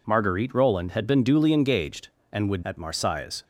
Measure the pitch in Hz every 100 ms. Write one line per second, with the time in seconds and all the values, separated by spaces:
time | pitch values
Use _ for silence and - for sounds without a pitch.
0 | - 110 101 90 131 120 131 92 90 113
1 | 113 139 120 151 156 151 135 117 73 -
2 | - _ _ 104 101 95 90 87 80 -
3 | 101 78 62 -